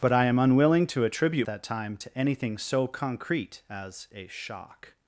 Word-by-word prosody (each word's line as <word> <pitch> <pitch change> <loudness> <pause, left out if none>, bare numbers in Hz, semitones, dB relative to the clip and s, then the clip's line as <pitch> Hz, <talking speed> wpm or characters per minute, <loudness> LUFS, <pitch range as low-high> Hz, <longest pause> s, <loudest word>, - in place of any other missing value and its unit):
But 130 - +3
I 125 0 +5
am 125 0 +3
unwilling 150 +7 +5
to 130 -7 -2
attribute 145 +1 0
that 105 -2 -8
time 105 -2 -7
to 100 - -14
anything 130 -5 -2
so 130 +4 -1
concrete 140 +5 -6
as 95 -2 -12
a 95 -2 -14
shock. - - -13
125 Hz, 180 wpm, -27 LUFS, 110-135 Hz, -, I